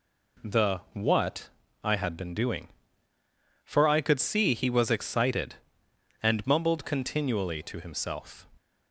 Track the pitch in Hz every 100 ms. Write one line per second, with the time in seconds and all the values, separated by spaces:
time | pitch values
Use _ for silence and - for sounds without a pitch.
0 | _ _ _ _ 110 113 104 92 - 101
1 | 107 170 90 - - _ _ _ 107 101
2 | 92 82 87 87 123 85 - - _ _
3 | _ _ _ _ _ _ _ 151 151 151
4 | 151 139 - 208 202 120 127 120 113 113
5 | - 117 127 98 73 - _ _ _ _
6 | _ _ 110 110 127 151 165 165 - 139
7 | 127 151 143 107 92 78 - 87 82 73
8 | 87 73 - - - - _ _ _